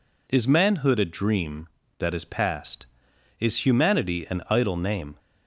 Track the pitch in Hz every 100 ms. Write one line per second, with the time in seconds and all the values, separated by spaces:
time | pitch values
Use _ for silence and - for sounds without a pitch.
0 | _ _ _ 131 117 156 196 185 135 113
1 | 90 - 101 104 78 76 82 _ _ _
2 | 85 85 - - 101 76 - - - _
3 | _ _ _ _ 110 - 135 120 170 202
4 | 90 87 82 90 - 113 113 87 92 101
5 | 73 76 _ _